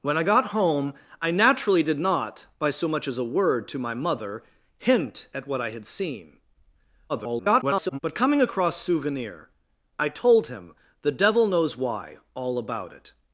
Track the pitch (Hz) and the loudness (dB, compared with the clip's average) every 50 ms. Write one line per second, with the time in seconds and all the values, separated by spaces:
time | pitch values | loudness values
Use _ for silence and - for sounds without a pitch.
0 | - 139 147 160 165 180 208 247 247 208 - 220 196 170 151 143 139 143 139 - | -2 0 0 0 2 4 2 2 2 0 0 2 2 2 2 2 0 -2 -6 -10
1 | - _ - _ - 165 170 185 214 254 277 - - 208 190 170 156 156 151 139 | -20 _ -12 _ -4 -2 2 4 4 4 4 2 2 2 4 4 4 2 0 0
2 | 170 190 180 143 113 104 - - - _ _ _ 156 147 139 - 175 160 156 147 | 0 0 0 0 -2 -4 -8 -12 -20 _ _ _ -2 -2 0 0 -2 -2 -2 -2
3 | - 143 123 123 123 117 131 185 196 170 135 117 101 - - 135 123 117 117 120 | -2 -4 -4 -4 -6 -2 -2 0 2 2 0 0 -2 -6 -8 -6 -6 -6 -6 -4
4 | 147 175 151 107 107 101 101 113 _ _ _ _ _ _ _ _ - 233 262 214 | -2 -2 -2 -2 -4 -8 -10 -12 _ _ _ _ _ _ _ _ 2 2 4 4
5 | 151 110 - - - _ - 139 - 139 139 127 120 113 113 117 107 - - - | 2 -2 -8 -12 -12 _ -10 -10 -6 -4 -4 -2 -2 -4 -6 -8 -6 -4 -4 -2
6 | 196 165 127 101 85 76 73 _ _ _ _ _ _ _ _ _ _ _ _ _ | -4 -6 -6 -10 -12 -18 _ _ _ _ _ _ _ _ _ _ _ _ _ _
7 | _ _ 147 110 107 117 120 120 - 202 220 254 - 139 190 190 - 185 135 139 | _ _ -6 -6 -4 -4 -4 -2 2 2 2 2 2 2 0 0 -2 -2 -6 -4
8 | - 160 - - 240 277 294 285 262 - - 196 180 170 - - - - 175 156 | -6 -6 0 0 2 2 4 2 2 2 2 0 0 0 0 -2 -2 0 0 0
9 | 135 147 143 135 120 104 87 78 78 _ _ _ _ _ _ _ _ _ _ - | 0 -2 -4 -4 -6 -8 -10 -14 -20 _ _ _ _ _ _ _ _ _ _ -4
10 | 151 151 - - - 240 233 226 - - 127 101 90 85 - _ _ _ _ _ | -4 -4 -4 2 6 6 6 6 4 0 -10 -12 -12 -16 -20 _ _ _ _ _
11 | - 147 135 120 196 214 208 233 226 208 185 170 165 147 - 127 127 120 113 101 | -2 -2 2 4 2 4 6 4 2 4 4 2 2 0 0 -2 -2 -2 -2 -4
12 | 85 76 78 - _ _ _ 131 127 127 123 123 113 104 120 107 92 85 71 69 | -8 -12 -16 -20 _ _ _ -6 -4 -2 -2 -4 -4 -4 -6 -8 -8 -10 -14 -18
13 | _ - _ _ _ _ | _ -20 _ _ _ _